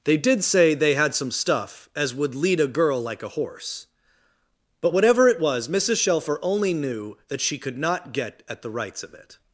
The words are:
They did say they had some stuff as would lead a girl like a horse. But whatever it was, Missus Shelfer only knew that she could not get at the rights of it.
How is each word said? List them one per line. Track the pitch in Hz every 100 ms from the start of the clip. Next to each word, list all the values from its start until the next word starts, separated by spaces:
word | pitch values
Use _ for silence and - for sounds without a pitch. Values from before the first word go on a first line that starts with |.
They | - 151
did | 240 254
say | 180 190 165
they | 147 151
had | 139 151
some | - 131
stuff | - - 139 98 - -
as | 151 143
would | 127 143
lead | 127 180 175
a | 143
girl | 123 160 131
like | 117 110
a | 110
horse. | - 120 - - - - _ _ _ _ _ _ _ _ _
But | 170
whatever | 175 220 247 254
it | 226
was, | 156 127 117
Missus | 190 190 226
Shelfer | 196 160 151 147
only | 180 208 196
knew | 165 139 113 104 - _
that | 131
she | - 147
could | 139 123
not | 160 123 123
get | 131 113 - -
at | 113
the | 117
rights | 113 101 -
of | 80
it. | 78 - - _